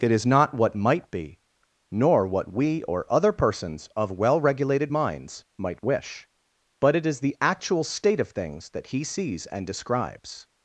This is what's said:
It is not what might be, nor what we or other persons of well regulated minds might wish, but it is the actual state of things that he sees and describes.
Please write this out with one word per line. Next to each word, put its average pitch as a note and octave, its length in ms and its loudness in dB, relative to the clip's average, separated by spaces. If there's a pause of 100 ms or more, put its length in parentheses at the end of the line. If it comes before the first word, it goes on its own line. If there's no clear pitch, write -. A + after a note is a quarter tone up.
It A#2 100 4
is A2 140 4
not C#3 300 4
what A2+ 180 4
might A#2 380 0
be, D#2+ 260 -8 (540)
nor A#2+ 340 4
what F#2 280 -2
we D#3 300 0
or F2 280 -4
other F#3+ 220 4
persons G2 640 -2
of G#2 160 -2
well A2+ 260 2
regulated C#3 540 0
minds G2 560 -4 (100)
might F#2 260 -6
wish, - 460 -4 (520)
but C#3+ 140 6
it E3 120 0
is D3+ 140 -2
the C#3 200 0
actual F3 420 0
state G3+ 380 0
of A#2 80 -2
things D#2+ 420 -8
that - 180 -10
he C3+ 160 -4
sees C#3+ 420 -6
and G2 200 -8
describes. - 800 -6 (160)